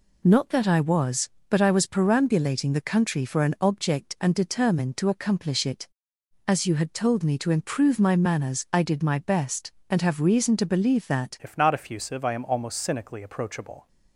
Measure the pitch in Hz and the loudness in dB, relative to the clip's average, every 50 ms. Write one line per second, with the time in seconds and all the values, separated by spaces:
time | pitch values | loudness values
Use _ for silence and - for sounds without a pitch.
0 | _ _ _ _ - 180 202 262 277 _ - 269 214 196 170 165 147 156 175 170 | _ _ _ _ 4 6 6 6 4 _ -2 0 2 2 2 2 2 2 0 0
1 | 139 127 123 - - - _ - _ _ 214 190 202 196 185 190 - - - 196 | 0 -2 -2 -4 -6 -8 _ -20 _ _ 0 2 4 4 4 2 0 0 0 0
2 | 185 196 220 254 277 240 233 170 147 143 135 - - 139 139 151 - - - 220 | 2 4 4 2 2 2 2 0 0 0 -2 -2 -2 -2 -2 -2 -4 0 0 0
3 | 226 - - 151 131 - - 160 147 147 156 _ - 196 202 _ - - 151 139 | 0 0 -2 -4 -6 -2 0 0 0 0 0 _ 0 0 0 _ -2 -2 -2 -2
4 | - _ - _ - 180 170 202 185 - - - 254 240 180 143 131 131 131 - | -4 _ -10 _ 0 0 2 2 -2 -2 -2 0 0 2 2 0 -2 -4 -4 -2
5 | 196 196 196 _ - 208 208 180 - 151 135 - - 139 127 _ - _ _ _ | -2 -2 -2 _ -2 -2 -2 -2 -2 -4 -4 -2 -4 -4 -6 _ -12 _ _ _
6 | _ _ _ _ _ _ _ _ _ - 196 - - 185 165 147 165 160 _ - | _ _ _ _ _ _ _ _ _ -2 -2 0 0 0 0 0 -2 -4 _ -2
7 | 208 233 240 202 165 151 143 139 - 175 160 160 - - - - 285 285 247 214 | 0 0 0 2 0 -2 -2 -2 0 0 0 0 -2 -4 0 2 2 2 4 4
8 | 202 190 185 180 175 180 170 156 139 131 131 - - _ - 175 170 - 160 143 | 4 4 4 4 2 2 2 0 -2 -2 -4 -6 -6 _ 0 0 0 0 -2 0
9 | 160 151 143 143 - - 196 175 143 127 - - - - _ - - _ 190 175 | 0 0 0 -2 -2 0 0 0 0 -4 -6 -10 -10 -16 _ -20 -6 _ -2 0
10 | 175 175 156 151 151 175 214 247 226 240 226 196 202 165 185 180 196 254 262 240 | 0 0 0 2 2 2 2 2 2 0 0 0 0 -2 0 0 2 2 0 0
11 | - - 147 131 127 127 - - - - - - 151 156 147 - - - 120 104 | 0 -2 -2 -2 -2 -6 -10 -18 -18 -16 -2 2 2 2 2 0 -8 -12 -12 -10
12 | - - 135 131 131 123 117 117 127 - 127 120 117 117 - - - - 151 120 | -8 -8 -8 -4 -2 -2 -2 -2 -2 -4 -4 -4 -2 -6 -8 -6 -4 -4 -4 -4
13 | 107 - - 107 101 101 - - 120 107 - - 104 - - - _ _ _ _ | -6 -10 -14 -14 -14 -12 -8 -8 -8 -8 -8 -12 -14 -14 -18 -20 _ _ _ _
14 | _ _ _ | _ _ _